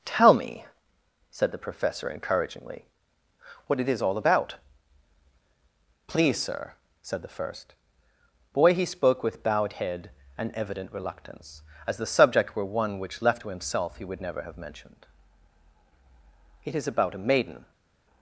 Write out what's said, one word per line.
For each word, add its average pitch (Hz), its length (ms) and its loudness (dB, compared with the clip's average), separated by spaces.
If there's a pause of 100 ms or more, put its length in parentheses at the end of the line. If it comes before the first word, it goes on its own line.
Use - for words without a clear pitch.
"Tell 220 280 8
me," 76 320 -2 (640)
said - 220 0
the - 120 -10
Professor, - 460 -6
encouragingly, - 800 -4 (800)
"what 135 120 0
it 127 80 0
is 117 140 0
all 98 160 0
about." 151 380 0 (1500)
"Please, 160 340 2
sir," - 320 -8 (300)
said 90 180 -6
the - 140 -16
first - 400 -10 (760)
boy 160 220 6
he 175 120 0
spoke 131 360 2
with - 220 -4
bowed 107 300 0
head 90 380 -6 (280)
and 110 180 -6
evident 98 380 -6
reluctance, - 680 -12 (220)
as 107 120 -4
the 110 100 -6
subject 120 480 6
were 101 100 -2
one 104 320 -4
which, 95 240 -8
left 117 220 2
to - 80 -10
himself, 90 480 -4
he - 80 -12
would 92 160 -8
never 82 220 -6
have 85 160 -12
mentioned, - 480 -16 (1600)
"it - 140 -8
is 139 140 -4
about 110 260 0
a 101 40 -10
maiden." 95 480 0 (560)